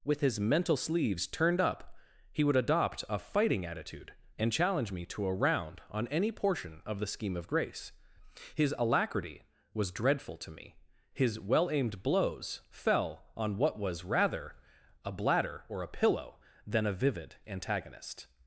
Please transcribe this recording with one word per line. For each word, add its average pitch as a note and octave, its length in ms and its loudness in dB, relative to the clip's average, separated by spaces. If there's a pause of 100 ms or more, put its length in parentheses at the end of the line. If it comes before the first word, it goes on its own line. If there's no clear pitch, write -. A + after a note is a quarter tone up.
With C#3+ 180 2
his A#2+ 180 2
mental C3+ 380 4
sleeves C3 500 0
turned F3 340 2
up, - 340 -2 (380)
he D3+ 100 2
would C#3+ 120 6
adopt C3 520 2
a G#2 120 -2
fighting E3+ 460 2
attitude, D#2+ 500 -10 (220)
and A2+ 140 2
challenge D#3+ 400 2
me F2 140 -4
to G2+ 220 -4
a F#2+ 80 2
round G2 560 0
on A2 180 -2
any F#3+ 240 0
portion D#3+ 540 -2
of G2+ 140 -4
the G2+ 60 0
Scheme F#2+ 300 -4
of E2+ 120 -4
Grace. - 440 -2 (640)
His C#3+ 220 2
alacrity A#2+ 640 0 (320)
was G2 180 0
dreadful A2 460 0
to - 140 -12
me, - 280 -16 (320)
his A2+ 280 0
well C3+ 320 2
aimed A2+ 320 0
blows C3 680 0
fell G2+ 640 -2
on G#2+ 220 -2
what C3 220 2
was F2 240 -2
rather G#2 520 -2 (480)
a G2+ 80 -4
bladder G#2 560 0
or F#2+ 140 -4
a F2 60 -4
pillow F#2 500 0 (260)
than G#2+ 220 0
a G#2 60 2
vivid F#2+ 460 -2 (100)
antagonist. F#2 800 -6 (180)